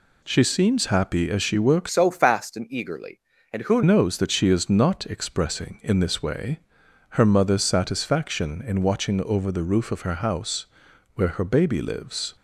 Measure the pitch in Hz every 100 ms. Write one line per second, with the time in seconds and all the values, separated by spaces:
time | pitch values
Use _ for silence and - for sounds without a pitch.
0 | _ _ - - 123 - 196 254 - 95
1 | 95 87 82 98 - 107 113 165 175 -
2 | 180 175 131 107 - 113 113 127 95 76
3 | 50 50 _ _ _ 113 123 240 175 202
4 | 92 - 95 - 98 92 - 101 143 190
5 | - - - - 78 - 85 - 113 95
6 | 87 - 78 - 113 156 _ _ _ _
7 | _ - 110 101 98 98 - 92 92 95
8 | - 147 151 - 78 80 - 95 92 98
9 | - 95 92 104 98 90 85 107 - 101
10 | 95 85 110 85 - - - _ _ _
11 | _ - 87 - 95 131 170 92 55 -
12 | - - - -